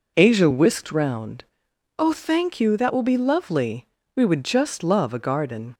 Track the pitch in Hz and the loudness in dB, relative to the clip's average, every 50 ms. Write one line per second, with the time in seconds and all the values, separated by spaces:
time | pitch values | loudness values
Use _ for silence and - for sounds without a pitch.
0 | _ _ _ 160 180 233 233 202 180 151 127 127 156 233 - - - - - 156 | _ _ _ 4 6 6 6 4 4 2 4 4 2 2 2 -2 -10 -6 -4 -2
1 | 151 139 123 110 110 107 120 123 - _ _ _ _ _ _ _ _ _ _ - | -2 -2 -4 -6 -8 -10 -14 -16 -18 _ _ _ _ _ _ _ _ _ _ -2
2 | 311 320 311 - - - 320 339 349 359 - - 233 214 214 208 247 247 247 254 | -2 -2 -2 -4 -4 -2 -2 -2 -2 -4 -2 -2 0 0 0 0 -2 -2 -2 -2
3 | 233 254 254 247 247 262 285 349 - - 175 143 123 113 107 127 _ _ _ _ | 0 0 0 0 0 0 0 -2 -2 -2 -2 -2 -2 -2 -6 -10 _ _ _ _
4 | _ _ _ 269 247 196 165 143 127 - - 254 285 294 - - - 165 190 214 | _ _ _ 0 2 2 2 0 -2 0 0 0 0 0 -6 -6 -2 0 0 0
5 | 156 113 120 123 - 131 135 147 151 131 117 110 113 120 123 | 0 -2 -4 -6 -4 -2 -2 -2 -4 -6 -8 -10 -12 -12 -14